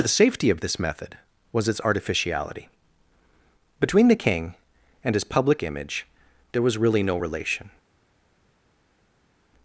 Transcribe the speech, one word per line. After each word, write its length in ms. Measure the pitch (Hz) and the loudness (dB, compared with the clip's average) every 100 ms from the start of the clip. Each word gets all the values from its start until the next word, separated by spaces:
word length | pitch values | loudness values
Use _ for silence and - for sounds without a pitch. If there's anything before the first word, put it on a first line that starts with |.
The 60 | 143 | -2
safety 420 | - 240 - 131 | 4 4 4 0
of 120 | 85 | 0
this 180 | 95 - | -2 -4
method 380 | 82 - - - _ _ _ | -4 -6 -14 -18 _ _ _
was 140 | 113 107 | -2 0
its 120 | 104 | 0
artificiality; 880 | 110 101 - 90 87 76 - - - _ _ _ _ _ _ _ _ _ _ _ | 0 0 -2 -4 -2 -6 -6 -12 -18 _ _ _ _ _ _ _ _ _ _ _
between 280 | - 196 240 | 2 6 6
the 80 | |
King 400 | 226 - 87 82 - _ _ _ _ | 4 2 -2 -6 -12 _ _ _ _
and 100 | 120 | -2
his 120 | 107 - | -2 0
public 360 | 139 131 151 | 0 2 0
image 460 | 82 73 73 - - _ _ _ _ | -2 -8 -8 -10 -12 _ _ _ _
there 80 | 120 | -2
was 160 | 123 110 | 0 2
really 260 | 113 110 | 2 2
no 140 | 98 87 | 0 -2
relation. 560 | 85 78 - - 101 _ _ _ _ _ _ _ _ _ _ _ _ _ _ _ _ _ _ _ | -4 -6 -6 -8 -10 _ _ _ _ _ _ _ _ _ _ _ _ _ _ _ _ _ _ _